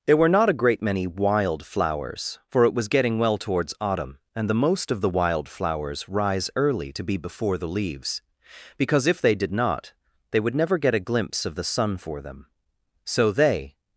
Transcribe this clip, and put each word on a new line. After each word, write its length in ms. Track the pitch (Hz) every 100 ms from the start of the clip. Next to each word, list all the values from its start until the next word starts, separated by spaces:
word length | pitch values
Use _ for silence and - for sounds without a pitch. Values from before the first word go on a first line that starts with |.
| -
There 100 | 151
were 120 | 165
not 200 | 190 220
a 100 | 135
great 220 | 120 113
many 240 | 107 98
wild 580 | 92 85 101 107 95 78
flowers, 760 | - 101 82 76 65 - - - _
for 160 | 131
it 80 | 120
was 140 | 120 107
getting 320 | 139 123 113
well 180 | 113 107
towards 380 | - 90 80 -
autumn, 380 | 104 92 67 69 _
and 140 | 113 107
the 60 |
most 340 | 110 147 190 -
of 120 | 110
the 80 | 98
wild 380 | 90 87 80 71
flowers 640 | - 90 78 73 73 -
rise 400 | 98 101 95 -
early 360 | 127 143 113 69
to 120 | 71
be 140 | 92 95
before 400 | 87 - 107 90
the 100 | 82
leaves, 540 | 98 95 69 - - _ _ _ - - _
because 300 | 139 143 131
if 140 | 175
they 140 | 120
did 180 | 104 92
not, 420 | 101 120 76 - _ _ _ _
they 100 | 110
would 140 | 110
never 240 | 131 165 180
get 160 | 139
a 120 | 113 90
glimpse 400 | 117 98 - 92
of 100 | 78
the 80 |
sun 340 | 85 - 107 92
for 240 | 80 73
them. 240 | 69 67 - _ _ _ _ _
So 280 | - - 110
they 460 | 101 151 90 69 _ _